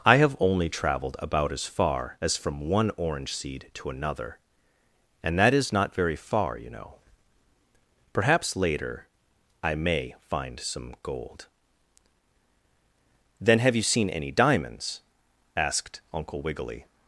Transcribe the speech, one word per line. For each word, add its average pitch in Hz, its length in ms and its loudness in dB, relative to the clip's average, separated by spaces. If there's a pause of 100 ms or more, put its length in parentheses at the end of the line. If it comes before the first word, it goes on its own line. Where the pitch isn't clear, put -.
I 120 120 10
have 143 220 4
only 92 300 4
traveled 67 500 -2
about 76 320 0
as 69 140 -6
far 67 560 -2
as 82 160 -2
from 73 240 -6
one 98 360 2
orange 76 380 -4
seed 67 400 -10
to - 140 -10
another, 69 500 -8 (840)
and 82 160 0
that 113 140 6
is 139 200 0
not 98 200 2
very 85 220 0
far, 76 420 -2
you 58 140 -14
know. 104 240 -16 (1160)
Perhaps 139 420 2
later 71 520 -2 (560)
I 78 120 0
may 78 400 -2 (140)
find 65 300 -4
some - 440 -10
gold." - 440 -10 (1900)
"Then 113 180 6
have 123 160 4
you 113 80 0
seen 107 260 2
any 71 220 -6
diamonds?" 82 720 0 (540)
asked - 460 -4 (120)
Uncle 78 280 -6
Wiggily. 64 440 -8 (240)